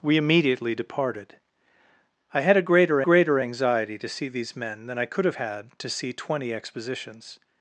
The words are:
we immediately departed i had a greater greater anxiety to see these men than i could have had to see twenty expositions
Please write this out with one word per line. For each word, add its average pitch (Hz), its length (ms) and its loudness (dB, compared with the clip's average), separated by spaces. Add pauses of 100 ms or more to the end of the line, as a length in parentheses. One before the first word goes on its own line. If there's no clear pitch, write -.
we 151 160 2
immediately 147 560 2
departed 117 640 -6 (960)
i 139 80 2
had 185 160 6
a 190 60 4
greater 170 380 4
greater 156 380 4
anxiety 120 600 -2
to 117 80 -8
see 135 220 -8
these 123 260 -8
men 113 320 -10
than 123 100 -8
i 123 80 -2
could 180 200 -4
have 170 120 0
had 107 440 -8
to 127 100 -10
see 123 240 -8
twenty 131 400 -6
expositions 113 840 -12 (220)